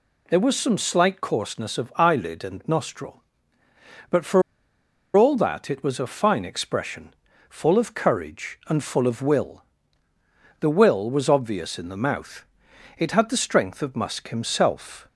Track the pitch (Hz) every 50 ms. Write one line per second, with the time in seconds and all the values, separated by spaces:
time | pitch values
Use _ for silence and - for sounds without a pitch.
0 | _ _ _ _ _ _ 165 180 208 277 - - - 277 202 - - - - 175
1 | 175 190 190 - - - 160 117 101 - - - 110 104 - - 120 - - -
2 | 170 170 165 123 85 82 82 80 - 95 92 92 - - 160 151 127 - - -
3 | 143 - - _ _ _ _ _ _ _ _ _ _ _ _ _ _ - - -
4 | - _ - 175 160 - - 185 185 _ _ _ _ _ _ _ _ _ _ _
5 | _ _ - 196 226 277 302 226 156 92 76 - - - 143 - - 139 127 -
6 | 131 - - - - 214 - 120 90 - - - - _ - 104 - - - -
7 | 76 80 _ _ _ _ _ _ _ _ - - - 151 185 233 233 - _ -
8 | - 175 127 95 80 76 - - - - - _ _ - 160 151 127 - - 143
9 | 123 123 117 - 131 143 151 127 104 71 78 - _ _ _ _ _ _ _ _
10 | _ _ _ _ _ _ _ _ _ _ _ _ - 151 147 180 226 202 123 98
11 | 101 117 131 147 131 151 143 139 123 110 107 87 82 - - - 85 87 95 98
12 | 120 143 120 80 - - - - _ _ _ _ _ _ _ - - - - -
13 | 170 156 - 208 220 226 262 - - - - 180 107 92 - - 151 135 127 113
14 | 104 - - - _ - 123 113 117 - - - 185 120 76 - - - - -
15 | - _ _